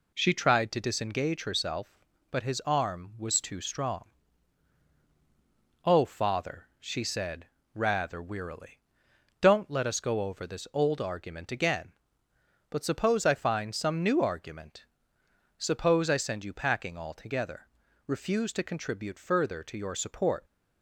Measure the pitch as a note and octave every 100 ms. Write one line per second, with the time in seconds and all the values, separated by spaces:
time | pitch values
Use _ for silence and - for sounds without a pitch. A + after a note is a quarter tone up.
0 | _ - - F3+ C#3+ A#2+ A2+ A#2 A#2+ -
1 | A2 A#2+ D3 E3 - F#2+ F2+ D#2+ - _
2 | _ _ _ C3+ A#2 B2+ - D3 A#2 F2
3 | F#2 A2 A2 G#2 - F#2+ - - C3+ F2+
4 | - _ _ _ _ _ _ _ _ _
5 | _ _ _ _ _ _ _ _ - F3
6 | B2 - G#2 F#2 - E2+ _ _ - -
7 | A2+ - F#2 E2+ - _ _ G#2+ A2 G2+
8 | E2+ E2+ E2+ G2+ F2+ D#2 - - _ _
9 | _ _ _ _ F#3 G#3 - C#3+ A#2+ -
10 | B2 A2+ G2 F#2 F2+ F#2+ - C#3+ D3 D3
11 | G2 F2+ - E2 E2+ B2 E3 A2 E2 _
12 | _ _ _ _ _ _ _ D3+ - D#3+
13 | A3 A#3 E3 C#3 B2+ A2 G#2+ - D#3 D#3+
14 | F3+ D4 A2+ E2+ - D#2+ D#2+ - _ _
15 | _ _ _ _ _ _ - D#3+ E3+ E3
16 | E3 C#3 - G#2+ G2+ - C#3 A#2 F#2+ E2+
17 | D#2+ D#2+ A2+ C3 G2+ - - _ _ _
18 | - C#3 - G#3 A3+ - - E3+ - G2+
19 | G#2 - - F3+ C#3 E2+ - G#2 G2 F2+
20 | - - F3+ F2 _ _ _ _